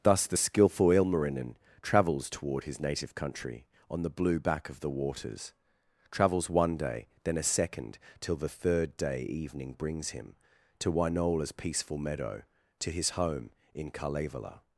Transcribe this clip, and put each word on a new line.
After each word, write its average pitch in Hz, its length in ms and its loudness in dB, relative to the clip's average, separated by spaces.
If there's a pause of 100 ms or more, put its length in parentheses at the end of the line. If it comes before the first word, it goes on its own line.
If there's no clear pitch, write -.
Thus 98 220 6
the 90 120 -2
skilful 98 540 6
Ilmarinen 73 680 2 (240)
Travels 82 500 2
toward 69 340 -4
his 69 160 -10
native 73 340 -4
country, 62 520 -8 (240)
On 85 120 -4
the 82 80 -2
blue 87 280 2
back 76 300 -2
of 67 120 -14
the 76 80 -4
waters, 69 640 -6 (580)
Travels 90 380 2
one 85 280 4
day, 60 300 -6 (180)
then 82 120 0
a 78 60 -2
second, 60 560 -2 (220)
Till 85 160 -2
the 73 120 -4
third 85 480 0
day 65 260 -2
evening 67 500 -6
brings 78 380 -4
him 50 260 -12 (420)
To 92 120 0
Wainola's 85 600 2
peaceful - 440 -4
meadow, 69 460 -4 (360)
To - 120 -4
his 85 200 -2
home 73 400 -2 (240)
in 76 160 -6
Kalevala. 71 720 -6 (160)